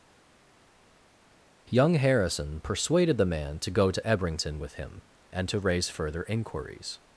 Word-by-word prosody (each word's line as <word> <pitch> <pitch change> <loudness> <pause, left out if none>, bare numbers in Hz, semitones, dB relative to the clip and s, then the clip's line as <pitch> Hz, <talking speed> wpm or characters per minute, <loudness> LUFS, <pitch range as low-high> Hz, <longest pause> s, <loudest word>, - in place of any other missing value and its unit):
Young 135 +9 +6
Harrison 95 - +2
persuaded 170 -1 +2
the 100 - +5
man 75 -3 -4
to 105 - -4
go 95 +1 +4
to - - -2
Ebrington 85 -8 -1
with 75 0 -10
him - - -12 0.3
and 90 0 -4
to 105 - -1
raise 90 -2 +1
further 80 +3 -5
inquiries. 110 +3 -7
95 Hz, 135 wpm, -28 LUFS, 80-115 Hz, 0.3 s, Young